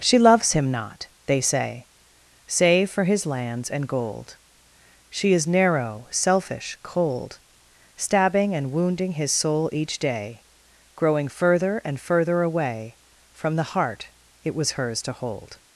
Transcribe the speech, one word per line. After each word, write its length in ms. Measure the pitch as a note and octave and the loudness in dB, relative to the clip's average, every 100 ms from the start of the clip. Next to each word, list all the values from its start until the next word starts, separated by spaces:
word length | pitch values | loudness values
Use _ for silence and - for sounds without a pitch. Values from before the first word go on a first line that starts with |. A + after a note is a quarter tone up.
She 140 | - B3+ | 4 6
loves 360 | A#3 A3+ - | 8 8 4
him 180 | D#3+ C3+ | 0 0
not, 360 | B2 G#2 - - _ - | -2 -6 -14 -18 _ -2
they 140 | C#3 | 0
say, 440 | B2 C3+ A#2+ A#2 - _ _ _ _ _ - | 0 -2 -4 -8 -18 _ _ _ _ _ -6
Save 420 | - F3 F3 G3 | 2 4 4 2
for 140 | - | 0
his 220 | F3+ G#3 | 0 0
lands 440 | D#3+ C3 A#2+ A#2+ A#2+ | -2 -4 -4 -6 -6
and 180 | C#3+ C#3 | -6 -4
gold; 500 | C3 A#2 A#2 A#2+ - _ _ _ _ _ _ _ | -4 -4 -8 -14 -20 _ _ _ _ _ _ _
She 220 | - G3+ | -2 2
is 160 | F3+ D3+ | 2 2
narrow, 600 | F3+ F#3 D#3 A#2 G#2+ - | 2 4 2 -2 -8 -8
selfish, 680 | - F#3 F#3+ - A#2 - - | -2 2 2 0 -10 -10 -14
cold, 580 | - F3+ E3 B2 - - _ _ _ _ _ | -6 -2 0 -2 -8 -14 _ _ _ _ _
Stabbing 600 | - - G3+ F#3+ G3 G3+ | -10 0 2 4 2 0
and 160 | E3 C3+ | -2 -2
wounding 420 | D3+ F3+ F3+ F#3 | 0 0 0 -4
his 180 | D#3 C#3+ | -2 -2
soul 380 | - D#3+ D#3 D#3+ | 0 0 0 0
each 280 | D3+ D#3 - | -2 -4 -2
day, 440 | C#3+ A#2 G#2 A#2 _ _ _ _ _ | -4 -4 -8 -14 _ _ _ _ _
Growing 320 | - D#3+ D3+ C#3+ | -2 2 2 -2
further 540 | - F3+ F3 F#3+ A3 | 0 2 2 2 -2
and 140 | D#3 C3+ | -6 -8
further 420 | - F3 E3 F3 | 0 0 2 2
away 560 | E3+ E3 C#3 A2+ A2 - _ _ _ | 0 0 -2 -4 -12 -18 _ _ _
From 240 | - D#3+ | -6 -2
the 80 | D#3+ | -2
heart 460 | D#3 F#3+ C#3 G#2 - _ _ _ | -2 -2 -2 -4 -16 _ _ _
it 120 | D#3+ | -6
was 160 | D3+ D3 | -4 -4
hers 300 | - B2 A2+ | -4 -4 -4
to 100 | - | -8
hold. 460 | - B2 G2+ - - _ | -8 -8 -8 -14 -20 _